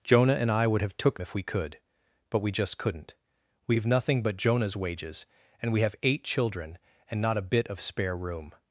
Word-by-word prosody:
Jonah 125 +2 +7
and 120 -4 +1
I 110 +2 +4
would 110 -2 +2
have 105 -2 -3
took 140 -8 +2
if 90 - -9
we 100 - -2
could, - - -4 0.5
but 110 - +1
we 105 0 -1
just - - -1
couldn't - - -5 0.5
we've 115 -1 +2
nothing 125 +1 +3
but 110 -3 -1
Jonah's 115 -1 +2
wages 85 -4 -5 0.3
and 115 -1 -1
we 110 - +3
have 110 -2 +1
eight 135 +2 +2
children 90 - -2 0.3
and 110 - -3
not 110 0 +1
a - - -2
bit 115 +5 +1
of 100 -3 -8
spare 90 -1 -1
room. 85 -4 -8
110 Hz, 205 wpm, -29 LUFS, 95-115 Hz, 0.5 s, Jonah